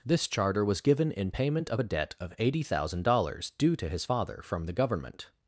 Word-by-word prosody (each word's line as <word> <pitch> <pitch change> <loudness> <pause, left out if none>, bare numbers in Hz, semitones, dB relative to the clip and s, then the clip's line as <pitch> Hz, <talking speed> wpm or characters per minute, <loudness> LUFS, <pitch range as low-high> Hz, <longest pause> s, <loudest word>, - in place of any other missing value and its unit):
This 170 0 +3
charter 100 0 +1
was 100 -5 +1
given 155 +2 +4
in 100 -7 -3
payment 145 - -1
of - - 0
a 130 - +2
debt 75 -8 -2
of 90 0 -9
eighty 130 +8 +2
thousand 90 -10 -2
dollars 120 +3 +1
due 160 +3 +4
to - - -5
his - - -3
father - - -2
from 85 - -5
the 90 - -6
government. 110 - -2
110 Hz, 220 wpm, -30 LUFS, 90-145 Hz, -, given